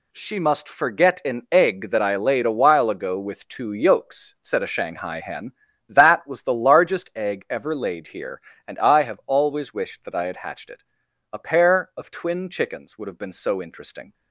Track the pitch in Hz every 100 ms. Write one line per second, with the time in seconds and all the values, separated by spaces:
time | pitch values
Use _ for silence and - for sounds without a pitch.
0 | _ - - 208 156 143 - - 135 101
1 | 180 175 143 120 _ 180 143 95 98 113
2 | 101 101 113 135 117 110 139 151 117 98
3 | 95 95 101 95 - - 117 104 160 165
4 | - - - _ - 127 95 - 87 82
5 | 92 82 95 76 113 _ _ _ _ 113
6 | 156 170 139 127 - 120 123 156 170 185
7 | - 117 104 101 _ 120 135 151 104 85
8 | 80 90 67 67 - _ - 101 117 151
9 | 127 104 - 135 147 143 139 107 92 -
10 | - 92 90 90 87 - - - _ _
11 | _ _ _ 107 - 160 175 185 - -
12 | - - 170 175 185 - 135 76 71 -
13 | 101 87 95 - 117 95 87 - - -
14 | 65 _ _